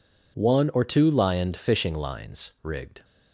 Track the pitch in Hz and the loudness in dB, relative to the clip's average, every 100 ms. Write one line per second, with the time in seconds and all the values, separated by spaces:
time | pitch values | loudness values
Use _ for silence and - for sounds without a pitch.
0 | _ _ _ - 110 131 147 123 120 147 | _ _ _ -2 2 2 2 0 2 4
1 | 156 139 95 90 90 90 - 110 90 78 | 4 4 2 2 -2 -2 0 0 0 -4
2 | 69 62 50 52 - _ 78 71 65 - | -6 -8 -12 -14 -14 _ -8 -8 -10 -18
3 | _ _ _ | _ _ _